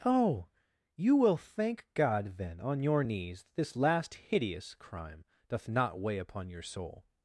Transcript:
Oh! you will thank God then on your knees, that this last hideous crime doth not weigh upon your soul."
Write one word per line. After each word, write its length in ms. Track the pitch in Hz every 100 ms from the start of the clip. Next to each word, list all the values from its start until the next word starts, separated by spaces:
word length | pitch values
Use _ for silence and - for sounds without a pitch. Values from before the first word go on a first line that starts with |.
Oh! 440 | 247 254 226 110 87 _ _ _ _
you 220 | - 208 285
will 200 | 233 165
thank 500 | - - 220 233 _
God 420 | - 139 107 101 92
then 240 | 90 85
on 220 | 117 139
your 200 | 143 147
knees, 420 | 127 104 87 90
that 100 | _
this 220 | - 156 123
last 380 | 143 170 -
hideous 600 | - - 208 110 85 -
crime 500 | - - 87 80 78 - _ _
doth 200 | 117 -
not 300 | 113 120 -
weigh 200 | 104 98
upon 320 | 90 101 92
your 120 | 87
soul." 440 | - 98 85 98 _ _